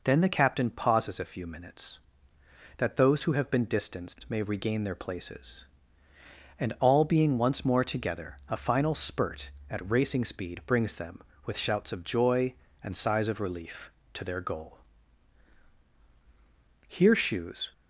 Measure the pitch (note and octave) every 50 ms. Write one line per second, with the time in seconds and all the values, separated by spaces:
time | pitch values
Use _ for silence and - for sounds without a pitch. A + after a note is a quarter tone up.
0 | _ - C3 D#3 F3+ F#3 - - - C3 - - B2+ A2+ - - - B2 A2+ A2+
1 | - - G2 - E2+ - - F#2 F2 E2+ D#2+ E2 F2 F2 - - - - - -
2 | _ _ _ _ - _ _ _ _ - - - - - - - A#2+ A2+ - -
3 | C3 C3 D3 D3+ - E3+ C#3 C#3+ C#3 - - B2 A#2 G#2+ A#2 G#2 - - - F#2
4 | F2 F#2 - - - - A2+ A2 G#2 G2 G#2 G2 - A2 A2 A2 G#2 G2+ F2+ -
5 | - - F#2 F2 - - - - - - - - - _ _ _ _ _ _ _
6 | _ _ - - - - - - - - - - C3+ A2+ - - C3+ B2+ C3+ D3
7 | D#3 D#3 E3 D#3 D#3 D3+ C3+ A#2 A#2 C3 C#3 - - C3 B2 B2+ B2+ - - C3
8 | - G2 E2+ E2 D#2 C#2+ - - - - - - - - A#2+ C3 C#3+ D#3 D#3 -
9 | - - - - A2+ E2 - - - - - - - - - - F2+ G2 A2+ B2
10 | C#3 - - B2+ A#2+ - - - G2 E2+ F2 F2 - - B2+ A#2+ A2+ G#2 - -
11 | E2+ E2 F2+ - - _ _ _ - - G#2 - - - G#2+ G#2 - - - F#2
12 | F2 - - A#2 B2 B2 B2 B2+ B2+ B2+ - - - _ _ _ - G2+ F#2 -
13 | - A#2 G#2+ A2 G#2+ A2 G#2 - G#2 F#2 F2+ E2+ E2 - - - - - _ _
14 | _ _ _ - G2 F#2 F2+ F#2 F2+ - F2+ D#2+ D#2+ - - - - _ _ _
15 | _ _ _ _ _ _ _ _ - _ - - - - _ _ _ _ _ _
16 | - _ _ _ _ - - _ _ _ _ _ _ _ _ _ _ _ - -
17 | F3 G#3+ A#3 - - - A2+ F#2 E2+ F2+ - - - - _ _ _